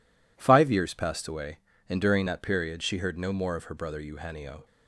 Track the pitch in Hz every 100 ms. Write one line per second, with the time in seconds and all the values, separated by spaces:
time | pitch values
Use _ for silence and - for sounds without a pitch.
0 | _ _ _ _ - 131 151 98 85 -
1 | 85 - - 80 73 80 _ _ _ 90
2 | 101 101 92 85 - 95 82 82 - 95
3 | 90 82 92 98 90 85 - 78 82 76
4 | 76 76 82 78 71 71 - _